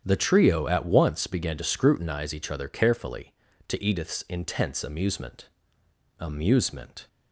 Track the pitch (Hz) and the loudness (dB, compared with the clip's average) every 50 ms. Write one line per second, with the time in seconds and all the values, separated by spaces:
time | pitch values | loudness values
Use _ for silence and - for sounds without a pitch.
0 | _ 95 98 - - - 180 208 190 107 82 80 73 65 87 85 - 87 92 127 | _ 0 0 0 2 4 6 6 8 6 4 2 0 0 0 -2 0 4 4 6
1 | 170 117 76 - - - - 87 82 82 80 71 - - - - - 139 151 - | 6 4 0 -4 -8 -6 -4 -4 -2 -2 -4 -4 -4 -6 -2 4 4 4 4 4
2 | 85 80 76 73 76 76 - 76 - - 73 71 69 69 - - 110 117 117 - | -2 -6 -4 -4 -6 -6 -6 -8 -8 -8 -6 -6 -8 -10 -2 2 2 2 2 0
3 | - 69 62 53 - _ _ _ _ _ _ _ _ - - - 101 104 101 85 | -4 -8 -8 -10 -12 _ _ _ _ _ _ _ _ -6 -6 -2 0 -2 -2 -2
4 | 80 - - - - - 92 87 85 - - - - 76 71 - - 71 76 80 | -4 -6 -8 -10 -8 -6 -6 -6 -6 -6 -2 -2 -4 -2 -4 -8 -8 -6 -4 -2
5 | 95 101 - - 65 62 - - - _ _ _ _ _ _ _ _ _ _ _ | -2 -2 -2 -4 -10 -12 -14 -18 -20 _ _ _ _ _ _ _ _ _ _ _
6 | _ _ _ _ 87 80 73 73 78 92 127 131 - - - 67 58 - _ - | _ _ _ _ -10 -8 -6 -2 2 4 4 4 2 0 -6 -10 -14 -14 _ -20
7 | - _ _ _ _ _ | -20 _ _ _ _ _